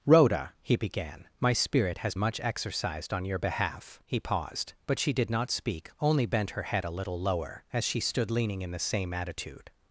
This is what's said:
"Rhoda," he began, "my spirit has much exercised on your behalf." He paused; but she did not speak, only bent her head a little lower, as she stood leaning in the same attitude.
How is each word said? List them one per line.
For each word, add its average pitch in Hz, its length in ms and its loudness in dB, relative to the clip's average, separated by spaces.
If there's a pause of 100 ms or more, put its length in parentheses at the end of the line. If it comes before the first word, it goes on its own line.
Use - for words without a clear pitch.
"Rhoda," 101 460 8 (100)
he 123 120 4
began, 80 520 -6 (120)
"my 123 140 4
spirit 101 460 2
has - 180 -2
much 107 240 -2
exercised 95 720 -4
on 92 120 -2
your 95 140 -2
behalf." 90 680 -2
He 123 140 -2
paused; - 540 -4 (120)
but 135 140 -2
she 143 140 0
did 113 180 0
not 117 180 0
speak, - 420 -6 (100)
only 147 260 4
bent 104 240 0
her 101 120 -6
head 95 220 -2
a 85 60 -4
little 90 300 -4
lower, 90 420 -2 (100)
as 117 120 -2
she - 160 -2
stood 113 280 -2
leaning 110 340 0
in 87 100 -6
the 87 80 -6
same 92 320 -2
attitude. 87 580 -8 (200)